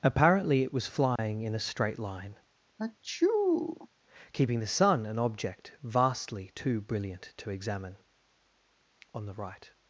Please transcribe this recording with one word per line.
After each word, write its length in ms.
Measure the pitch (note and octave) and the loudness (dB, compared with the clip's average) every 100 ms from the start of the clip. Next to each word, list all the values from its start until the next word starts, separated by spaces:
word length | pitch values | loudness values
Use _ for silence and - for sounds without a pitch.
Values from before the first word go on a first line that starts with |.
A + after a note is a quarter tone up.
Apparently 600 | C#3 - D#3 G3 F3 C3+ | 4 6 6 6 4 2
it 100 | C3 | 2
was 140 | C3+ - | -2 -4
flying 540 | - C3 B2 A2 G#2+ | 0 2 2 -2 -2
in 120 | A2 | -4
a 60 | A2 | -4
straight 400 | - - G#2+ - | -4 0 -2 0
line, 360 | G#2 F#2+ G2 G2+ _ _ _ _ A3+ _ - - F4+ A4 G4 E4 - - - _ _ - - | -8 -8 -12 -16 _ _ _ _ -10 _ -12 2 2 4 2 2 -2 -8 -18 _ _ -20 -10
keeping 260 | - B2+ A#2 | 0 0 2
the 80 | G#2+ | -2
sun 380 | - G3 D3+ | 2 4 4
an 120 | G#2+ A2 | 0 0
object 600 | A#2 G#2+ G2 - - - | 0 0 -6 -6 -18 -14
vastly 720 | B2 A#2+ C3 B2 - G#2 G2 | -2 2 2 2 -8 -10 -10
too 260 | - C#3 A2+ | -6 -2 -2
brilliant 520 | G#2 G#2+ G2+ F2+ - - | -2 -4 -4 -8 -14 -12
to 120 | A2 | -8
examine 460 | G2 G#2 G2+ F#2+ F#2+ _ _ _ _ _ _ _ _ _ _ - | -6 -4 -6 -8 -14 _ _ _ _ _ _ _ _ _ _ -12
on 120 | - | -10
the 80 | G#2 | -8
right. 380 | G2 G2 F#2 - _ | -8 -10 -10 -20 _